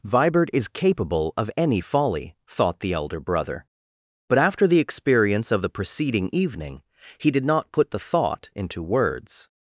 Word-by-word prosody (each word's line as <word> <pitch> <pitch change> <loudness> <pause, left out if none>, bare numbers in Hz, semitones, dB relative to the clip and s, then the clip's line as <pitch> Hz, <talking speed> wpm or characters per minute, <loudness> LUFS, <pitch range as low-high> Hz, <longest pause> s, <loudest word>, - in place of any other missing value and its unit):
"Vibert 165 +10 +3
is 130 -6 +1
capable 145 - 0
of 110 0 -2
any 150 - +2
folly," 140 +9 -1
thought 85 0 -1
the 95 - -3
elder 75 -4 -4
brother; - - -4 0.6
but 125 - +5
after 190 +5 +4
the 175 -3 +6
experience 115 -7 +2
of 100 - +1
the - - -2
preceding 105 0 -2
evening, 80 - -4 0.3
he 150 - +2
did 140 -1 0
not 155 +3 0
put - - +2
the - - -5
thought - - -2
into 90 -3 -7
words. 80 - -2
125 Hz, 160 wpm, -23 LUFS, 95-155 Hz, 0.6 s, the